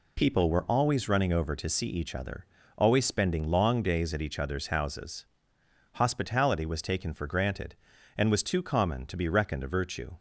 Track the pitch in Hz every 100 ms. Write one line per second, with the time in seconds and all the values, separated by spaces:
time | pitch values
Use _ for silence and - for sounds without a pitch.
0 | _ - - - 85 85 87 120 147 139
1 | 110 98 92 85 73 73 85 - 117 90
2 | 80 65 62 - - _ _ - 107 131
3 | 123 - 95 82 78 87 107 120 95 82
4 | 82 78 76 - 71 69 - 80 73 -
5 | - - _ _ _ _ _ _ _ -
6 | 123 - - 120 139 87 78 80 - 92
7 | 87 78 73 90 101 95 - - _ -
8 | - - 110 104 - 180 180 131 92 67
9 | 67 90 85 101 101 71 65 92 90 -
10 | 64 87